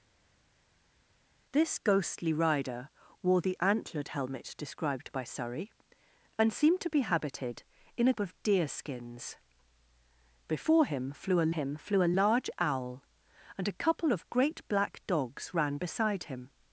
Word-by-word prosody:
This 315 +3 +3
ghostly 195 -5 +2
rider 140 -5 0 0.3
wore 180 0 +5
the 185 +1 -1
antlered 185 -6 0
helmet 135 -3 -5
described 145 -2 -4
by 130 -2 -3
Surrey, 125 - -6 0.7
and 220 0 +5
seemed 320 - +5
to 340 - -3
be 295 - +4
habited 145 - -2 0.3
in 240 +1 +4
a 260 - +7
of 195 -3 -3
deer 195 -7 +3
skins. 120 -4 -7 1.1
Before 315 - +5
him 135 - -3
flew 185 +4 0
a 165 0 +3
him 150 -3 -2
flew 195 +4 +1
a 175 0 +3
large 210 +6 +4
owl, 130 -1 -1 0.5
and 190 - -2
a 205 - -4
couple 325 -3 +2
of 185 - -2
great 285 +7 +1
black 200 -1 0
dogs 145 - -2
ran 150 -4 +1
beside 200 +3 -1
him. 130 -1 -10
170 Hz, 140 wpm, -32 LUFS, 140-210 Hz, 1.1 s, a